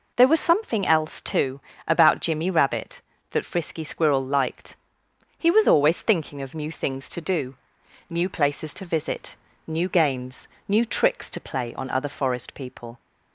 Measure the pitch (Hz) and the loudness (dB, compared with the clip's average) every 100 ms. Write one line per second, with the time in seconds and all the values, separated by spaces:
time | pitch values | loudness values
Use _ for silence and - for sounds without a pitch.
0 | _ - 254 311 - 381 - 214 - 160 | _ 4 4 4 4 2 2 -2 2 2
1 | 156 - - 185 135 139 - - - 160 | 0 -8 -2 0 0 -4 -16 -14 -2 4
2 | 156 - - 156 170 170 139 113 - - | 4 4 -2 -2 0 2 2 0 -6 -16
3 | _ _ _ 156 - 175 - - 156 - | _ _ _ -4 -2 -4 -4 -6 -8 0
4 | 160 139 131 139 131 - - - _ _ | 2 2 0 0 0 -6 -16 -18 _ _
5 | _ _ _ _ 330 403 370 160 147 170 | _ _ _ _ 2 4 6 6 4 2
6 | - 185 - 143 135 160 151 - 143 135 | 0 0 -2 -8 -8 -6 -6 -4 -4 -4
7 | - - 151 165 131 131 _ _ _ - | -6 -6 -2 -2 -2 -12 _ _ _ -20
8 | _ 170 185 - 147 - 156 - 175 160 | _ -4 -4 0 0 0 -6 -6 -2 -2
9 | - - - - _ _ - 160 175 175 | -2 -6 -8 -16 _ _ -6 -2 0 2
10 | 151 131 127 - - _ - 208 233 - | 2 0 -6 -10 -12 _ 0 0 2 2
11 | 214 - - 165 - 135 120 - 131 135 | 2 2 -6 -6 -6 -6 -4 -6 -4 -2
12 | 139 - 135 123 - - 127 - 117 117 | -4 -2 -2 -2 -6 -10 -10 -10 -14 -14
13 | _ _ _ | _ _ _